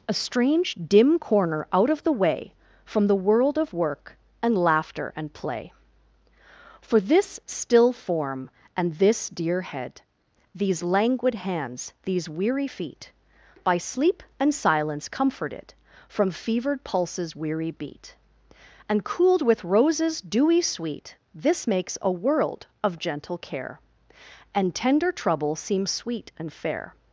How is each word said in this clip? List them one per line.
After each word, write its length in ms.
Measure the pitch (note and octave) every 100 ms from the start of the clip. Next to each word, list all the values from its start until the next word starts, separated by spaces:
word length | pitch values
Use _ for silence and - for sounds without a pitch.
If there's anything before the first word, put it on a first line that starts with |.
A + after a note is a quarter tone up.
| -
A 60 |
strange 600 | G3+ - B3 B3 D#4+ F4+ - E3
dim 320 | G3+ C4 E4
corner 480 | - G#3 E3+ D#3 -
out 180 | F3+ B3+
of 140 | D4+
the 80 | E4
way 420 | B3+ F3+ C3 - _ _ _
From 220 | - A3 G3+
the 80 |
world 420 | G3+ F#3 A3 C4+ D4
of 160 | D#4
work, 440 | E3+ D#3+ C#3+ - - _ _
and 140 | A#3 G#3
laughter 560 | E3+ D#3 - - C#3
and 180 | - D3+
play. 380 | - E3 A#2 - _ _ _ _ _ _ _ - - - -
For 200 | - A3
this 400 | G3 E4+ - -
still 480 | - - - A#3 A#3+
form, 560 | A#3+ - E3 C#3 C3 C3 _ _
and 200 | - F3
this 340 | D#3 F#3+ A#3 -
dear 320 | - E3 F3+
head, 400 | F3+ C#3+ B2 - _ _ _ _ _
These 260 | E3+ G3 E3+
languid 540 | F3 G3 A3+ B3+ B3+
hands, 580 | A3+ F#3+ F3 B2+ B2 - _
these 220 | - F3+ D#3+
weary 400 | D#3 G#3 C4+
feet, 460 | C#4 - D#3 - - _ _ _ _ -
By 120 | F#3 F3+
sleep 460 | - B3+ D#4 - - _
and 160 | C#4+
silence 540 | C#4+ F#3+ D#3 D3+ D3+ -
comforted 640 | - F3 - D3+ - - _ _ - _
From 240 | - G3
fevered 540 | E3 - A#3 B3+ C#4
pulses' 500 | - F#3 F3 - E3+
weary 360 | C#3+ D#3 D#3+ E3
beat, 440 | D#3 D3 - - _ _ _ _ _ - - -
And 140 | G#3+
cooled 400 | - - F#4 F#4
with 220 | A#3+ A3
roses, 560 | E3+ G3+ D4 D4+ D#4+ D#4+
dewy 400 | E3+ G#3 D#4 E4+
sweet, 560 | E4+ - D#3 C#3+ - - _
This 320 | D#3+ A#3+ F4 -
makes 320 | F#3 F3+ -
a 100 | -
world 560 | F3+ A3+ D4+ E3+ - - _
of 140 | G#3 E3+
gentle 380 | F3 D3 - F3
care, 440 | - C#3+ B2+ - _ _ _ - - - _
And 180 | G3+ F#3+
tender 380 | - B3+ D4 F4+
trouble 460 | - F#3+ D#3 D3 D3+
seem 300 | - F#3+ G3
sweet 440 | - A#3 A#3+ - -
and 160 | E3
fair. 420 | - E3 B2 F#2 _ _